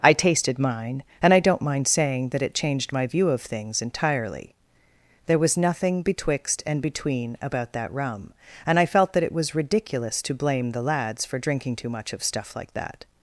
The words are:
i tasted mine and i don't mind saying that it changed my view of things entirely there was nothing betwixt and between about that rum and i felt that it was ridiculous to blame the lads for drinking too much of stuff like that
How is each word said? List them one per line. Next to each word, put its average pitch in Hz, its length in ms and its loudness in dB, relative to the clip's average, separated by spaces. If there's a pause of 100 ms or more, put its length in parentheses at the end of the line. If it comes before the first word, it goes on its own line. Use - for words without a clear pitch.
i 151 100 10
tasted 151 440 2
mine 127 460 -2 (180)
and 175 120 8
i 185 60 8
don't 185 220 4
mind 139 260 0
saying 131 420 0
that 135 120 -2
it 135 120 -4
changed 139 400 -2
my 131 160 0
view 175 220 2
of 131 120 0
things 110 400 -6
entirely 117 760 -4 (720)
there 165 120 4
was 156 180 2
nothing 175 440 2
betwixt - 640 -2
and 151 160 -2
between 131 600 -2
about 123 320 -4
that 113 200 -6
rum 113 400 -6 (320)
and 165 140 4
i 175 60 6
felt 190 280 4
that 170 100 4
it - 80 -2
was 160 220 -4
ridiculous 143 680 -2
to - 100 -4
blame 131 380 0
the 117 100 -4
lads 123 440 -2
for - 120 -6
drinking 131 380 -2
too 123 140 -8
much 117 240 -8
of - 100 -8
stuff - 320 -6
like - 180 -10
that - 320 -8 (180)